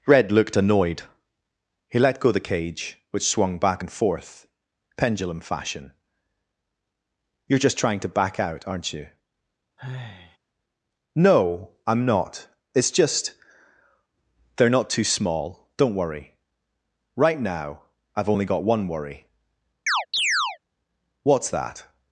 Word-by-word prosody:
Red 130 -8 +7
looked 110 0 +3
annoyed. 95 -4 +2 0.8
He - - -1
let - - +4
go - - +4
the - - -3
cage 85 -1 -5
which 100 0 0
swung 95 -5 +1
back 95 -1 +1
and 90 -2 -9
forth - - -4 0.5
pendulum 95 -9 -2
fashion. 70 -4 -7 1.6
"You're 135 0 +3
just 140 - +3
trying 105 -4 +1
to 95 - -5
back 95 +1 -1
out, 80 +3 -4
aren't 95 -4 -5
you?" 75 -1 -12 2.1
"No, 155 - +4 0.2
I'm 115 +2 +2
not. 120 -4 -1 0.3
It's - - +4
just" - - +2 1.2
"They're 120 +2 +5
not 130 - 0
too 115 - +1
small, 85 -2 -2
don't 135 -7 +3
worry. 75 -5 -6 0.8
Right 160 -3 +3
now, 75 -8 -6 0.3
I've 105 0 0
only 100 -2 +1
got 95 - -1
one 110 -3 +1
worry." 75 -4 -9 1.9
"What's - - +3
that?" - - -6
95 Hz, 115 wpm, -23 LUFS, 85-110 Hz, 2.1 s, Red